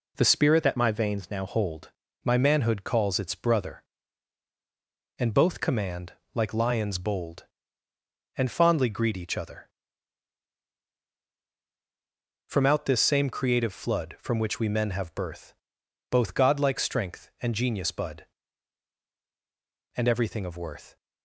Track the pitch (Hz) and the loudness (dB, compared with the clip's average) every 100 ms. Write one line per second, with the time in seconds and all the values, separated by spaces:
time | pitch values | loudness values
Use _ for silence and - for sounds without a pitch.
0 | _ - - - 147 160 139 - 120 110 | _ 0 2 4 4 4 2 2 0 0
1 | 107 101 90 98 95 113 95 78 - _ | -2 -2 -6 -6 -2 -2 -2 -4 -14 _
2 | _ _ 127 123 139 151 117 104 - 120 | _ _ 0 2 4 4 2 0 0 0
3 | 101 95 95 - 120 113 87 69 _ _ | 2 -2 -4 -4 0 0 0 -12 _ _
4 | _ _ _ _ _ _ _ _ _ _ | _ _ _ _ _ _ _ _ _ _
5 | _ _ 120 110 175 - - 117 98 87 | _ _ 0 2 2 0 -2 -2 -2 -6
6 | 90 - _ 113 110 110 117 120 104 90 | -10 -16 _ -2 -2 0 0 0 -2 -4
7 | 98 98 85 85 - _ _ _ _ _ | -4 -4 -6 -12 -20 _ _ _ _ _
8 | _ _ _ - 127 - 170 135 123 104 | _ _ _ -4 -4 2 2 4 0 2
9 | 113 95 87 - 80 71 - _ _ _ | -2 -2 -6 -6 -8 -14 -18 _ _ _
10 | _ _ _ _ _ _ _ _ _ _ | _ _ _ _ _ _ _ _ _ _
11 | _ _ _ _ _ _ _ _ _ _ | _ _ _ _ _ _ _ _ _ _
12 | _ _ _ _ _ 143 135 151 - 127 | _ _ _ _ _ 2 4 2 2 2
13 | - 143 139 - 131 120 117 - - 98 | 2 2 0 -2 0 0 0 -4 -2 -2
14 | 80 - - 117 110 - 110 107 107 95 | -4 -10 -2 -2 -2 -2 0 0 0 -2
15 | 90 - 87 80 - _ _ _ _ _ | -4 -4 -6 -8 -18 _ _ _ _ _
16 | _ 127 110 - 131 147 143 131 - 127 | _ 0 2 2 2 4 0 0 -2 -2
17 | 92 - - _ 120 107 127 104 87 - | -4 -8 -20 _ -4 0 0 -2 -4 -4
18 | 87 78 - _ _ _ _ _ _ _ | -6 -8 -18 _ _ _ _ _ _ _
19 | _ _ _ _ _ _ _ _ _ - | _ _ _ _ _ _ _ _ _ 0
20 | 120 117 117 110 92 85 85 73 - _ | 0 2 0 -2 -6 -6 -8 -10 -16 _
21 | _ _ | _ _